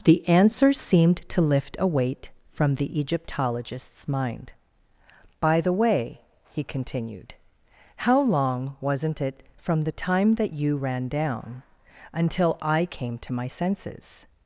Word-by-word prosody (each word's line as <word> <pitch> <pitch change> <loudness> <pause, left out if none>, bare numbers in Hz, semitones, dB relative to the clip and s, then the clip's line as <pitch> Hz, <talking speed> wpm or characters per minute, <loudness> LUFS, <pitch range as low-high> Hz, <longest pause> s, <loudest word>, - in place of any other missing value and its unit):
The 165 +2 +6
answer 215 +10 +6
seemed 175 -9 +4
to 180 - +1
lift 145 -4 +1
a 190 - +1
weight 135 -6 -1 0.2
from 145 -3 +1
the 140 +3 -3
Egyptologist's 130 -5 -4
mind. 135 -4 -4 0.9
"By 160 +1 +4
the 180 +1 +1
way," 205 - +1 0.3
he 150 - -5
continued, 120 -7 -7 0.6
"how 250 +4 +4
long 135 - 0
wasn't 140 +3 -2
it 135 -1 -5
from 165 -3 -1
the 155 +1 -2
time 185 +7 +2
that 215 -6 -2
you 145 -1 -1
ran 130 -2 -3
down, 125 -3 -4 0.5
until 165 0 +1
I 155 +2 +2
came 125 -9 -7
to 125 - -8
my 125 0 -4
senses?" 180 +9 -5
150 Hz, 135 wpm, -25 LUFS, 130-175 Hz, 0.9 s, The